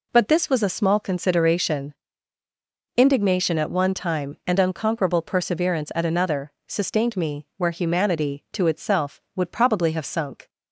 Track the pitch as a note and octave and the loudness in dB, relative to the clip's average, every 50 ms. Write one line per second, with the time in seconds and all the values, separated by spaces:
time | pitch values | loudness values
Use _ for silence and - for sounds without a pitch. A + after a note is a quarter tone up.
0 | _ _ - A#3+ G#3+ - D4+ E4+ - - C#4 A3+ G#3+ F#3+ - - G#3 F#3+ G3+ G#3 | _ _ 2 2 4 4 2 0 2 0 0 0 0 -2 -2 0 0 2 2 0
1 | _ - F3+ F3 - G3 F3 F3 E3 E3 E3+ F3 - - D#3 C#3 C#3 D3 - _ | _ -4 -6 -2 0 0 2 4 2 2 2 0 -2 -2 -2 -4 -4 -10 -14 _
2 | _ _ _ _ _ _ _ _ _ _ _ _ _ _ _ _ _ _ _ - | _ _ _ _ _ _ _ _ _ _ _ _ _ _ _ _ _ _ _ 4
3 | B3+ C#4 C4+ A3+ G3+ G3 F#3 F3+ - - E3 D#3 D3+ C#3+ D#3+ F3+ F#3 F#3 F#3 - | 4 4 4 4 2 2 2 0 0 0 0 0 -2 0 0 0 0 0 0 -2
4 | - F3+ D#3+ D#3 C#3+ C#3 C#3+ _ _ - F3+ F3+ F#3 F#3 F3+ - - A3 A3+ - | -4 -4 -2 -2 -4 -6 -10 _ _ -2 2 2 2 0 0 -2 -2 -2 0 0
5 | G#3 E3+ F3+ E3+ D#3+ - - F3+ - - F3+ D#3+ F3+ F#3 F3 D#3 D3 - - E3+ | 0 0 0 -2 -2 0 -4 -4 -2 -2 -2 -2 0 0 0 -2 -4 -4 -4 -2
6 | E3 E3 E3 E3+ F#3 E3+ D#3 C#3 C#3 - _ _ _ _ - - G3 - - G#3+ | -2 0 0 0 0 0 -2 -4 -4 -10 _ _ _ _ -6 -6 -6 -2 0 0
7 | A#3 A#3+ - F#3+ E3 D3+ D3 D3 - _ _ _ F3+ E3+ E3 - F3 E3 E3+ F3 | 0 0 -2 -2 -2 -2 -4 -6 -10 _ _ _ -2 -2 -2 -2 -2 0 0 0
8 | G3+ G#3 F3 D3+ D3+ C#3+ C#3 C#3+ _ _ - - F3+ E3 D#3+ - - - G3+ F3 | 0 0 0 0 -2 -4 -4 -8 _ _ -4 0 0 0 0 -2 -2 0 0 0
9 | C#3+ C#3+ - _ _ _ _ F#3 F3+ - - - A#3 B3+ A3+ E3+ E3+ D#3+ D#3+ D#3+ | 0 -4 -8 _ _ _ _ -4 -4 -4 0 0 2 2 2 2 0 0 -2 -4
10 | C#3+ - - F3 D3+ C#3 - _ - _ _ _ _ _ | -6 -4 -4 -4 -4 -4 -8 _ -20 _ _ _ _ _